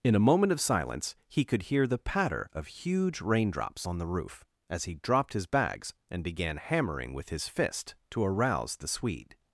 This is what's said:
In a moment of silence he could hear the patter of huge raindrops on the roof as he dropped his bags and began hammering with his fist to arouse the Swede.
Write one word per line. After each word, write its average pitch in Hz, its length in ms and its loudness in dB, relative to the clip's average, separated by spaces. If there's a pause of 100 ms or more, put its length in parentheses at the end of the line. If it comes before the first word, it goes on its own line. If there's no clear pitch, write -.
In 117 120 6
a 107 140 8
moment 190 220 6
of 151 80 2
silence 69 560 0 (140)
he 143 160 0
could 107 240 -2
hear 139 160 4
the 120 140 0
patter 156 540 -2
of - 320 -10
huge 185 360 0
raindrops 104 680 0
on 87 120 -2
the 82 100 -4
roof - 380 -6 (240)
as 87 160 -4
he 87 80 -8
dropped 123 400 0
his 95 120 -2
bags 69 460 -2 (180)
and 87 140 -4
began 82 320 -2
hammering 76 580 -2
with 69 140 -8
his - 220 -6
fist - 460 -4 (160)
to 113 120 0
arouse 98 540 0
the 73 100 -10
Swede. - 480 -4 (180)